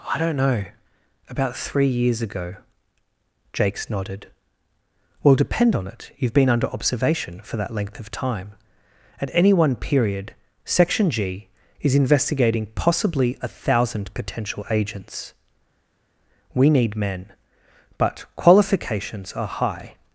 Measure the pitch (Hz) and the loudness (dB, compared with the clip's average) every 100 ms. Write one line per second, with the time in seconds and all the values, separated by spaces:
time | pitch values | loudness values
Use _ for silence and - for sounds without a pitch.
0 | - 139 165 143 135 117 98 _ _ _ | -6 -2 -2 0 0 0 -4 _ _ _
1 | _ _ _ 123 131 - - 143 139 123 | _ _ _ -4 -4 -4 -4 0 2 2
2 | 123 110 110 95 87 95 _ _ _ _ | 0 0 -4 -4 -8 -10 _ _ _ _
3 | _ _ _ _ _ - 101 - - 104 | _ _ _ _ _ 0 0 0 -6 -6
4 | 95 98 - _ _ _ _ _ _ _ | -6 -10 -12 _ _ _ _ _ _ _
5 | _ _ 143 131 131 - 240 143 95 - | _ _ 4 4 2 2 2 2 -4 -12
6 | - _ 120 143 131 117 - 113 - 117 | -20 _ 0 2 4 2 0 -2 -4 0
7 | 131 165 - 87 - 110 101 110 101 - | 0 -2 -6 -12 -8 -6 -4 -4 -6 -8
8 | 104 - 127 104 101 - _ _ _ _ | -12 -6 -4 -4 -8 -16 _ _ _ _
9 | _ - 139 175 190 185 156 120 - 139 | _ -10 -2 2 4 6 4 2 0 2
10 | 110 98 101 - _ _ - - 175 - | 2 -2 -8 -18 _ _ -4 0 2 2
11 | 196 113 95 92 - _ _ _ 147 135 | 0 0 -4 -6 -14 _ _ _ 0 2
12 | 127 143 - 135 117 113 107 - - 165 | 4 2 2 2 2 2 -4 0 0 0
13 | 185 143 123 127 120 - - 120 120 107 | -2 0 0 -2 -10 -6 0 0 0 -4
14 | 101 - 107 - 104 - - 110 104 101 | -8 -8 -8 -8 -8 -8 -2 -2 -2 -6
15 | - - - _ _ _ _ _ _ _ | -12 -14 -14 _ _ _ _ _ _ _
16 | _ _ _ _ _ 131 139 143 117 107 | _ _ _ _ _ 2 4 4 2 -2
17 | 101 92 98 - _ _ _ _ _ _ | -4 -6 -12 -20 _ _ _ _ _ _
18 | 113 - - - - 196 196 202 - 104 | -2 -2 -18 2 6 6 6 -2 -2 -6
19 | - 104 95 117 107 - 117 87 87 - | -6 -10 -10 -8 -8 -4 -4 -6 -16 -20
20 | _ | _